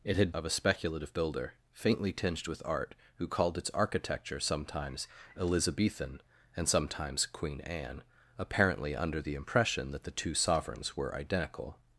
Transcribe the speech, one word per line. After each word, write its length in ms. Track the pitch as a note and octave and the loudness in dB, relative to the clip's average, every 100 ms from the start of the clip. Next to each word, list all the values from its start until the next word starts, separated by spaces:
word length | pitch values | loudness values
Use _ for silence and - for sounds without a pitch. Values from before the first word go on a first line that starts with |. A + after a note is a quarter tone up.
It 140 | - F#2+ | 2 4
had 140 | F#2+ | 4
of 120 | E2 | 2
a 40 | D#2+ | -2
speculative 640 | - G2 F#2+ F2 D#2+ D2 | 2 2 2 0 -2 -4
builder, 400 | - D#2+ C2+ B1+ - _ | 0 0 0 -6 -10 _
faintly 380 | - G#2+ - G2 | 0 2 2 0
tinged 380 | - F#2 E2 - | 0 -2 -2 -4
with 120 | D#2 | -6
art, 300 | - D2 - - - - | -2 -2 -4 -10 -20 -6
who 120 | E2+ | -2
called 280 | - F2 E2+ | 2 2 2
its 140 | - | -2
architecture 680 | - G#2+ - - C#2+ - C#2 | 2 2 2 -2 -4 -4 -4
sometimes 680 | - D2+ D2 D#2 C#2+ C2 - - - - | -2 -2 -2 -4 -4 -6 -10 -12 -18 -2
Elizabethan 840 | F2+ F2 E2 D2+ G#2 - C#2 C2+ _ _ _ - | 2 4 2 2 2 2 -8 -8 _ _ _ -2
and 100 | E2 | 2
sometimes 580 | E2+ D#2 - D2 C2+ | 4 2 -4 -4 -2
Queen 360 | - - D2+ C#2+ | -4 -2 -4 -4
Anne, 420 | - E2 B1+ - - _ _ - | -6 -6 -6 -10 -14 _ _ -10
apparently 580 | F#2+ - F#2+ - D2 | -4 4 4 4 -2
under 260 | C2 E2 D#2 | 0 0 -2
the 140 | D2 | -2
impression 580 | C#2+ D#2 B2 A2+ - C2+ | -6 2 2 2 0 -4
that 100 | C#2 | -6
the 80 | D2+ | -6
two 240 | - - | -4 -2
sovereigns 600 | D2+ - D#2+ - A#1 - - | 0 4 2 2 -8 -8 -4
were 180 | C2+ | -4
identical. 600 | - C#2+ F#2 D#2 - - - _ | -4 -2 0 0 -6 -10 -12 _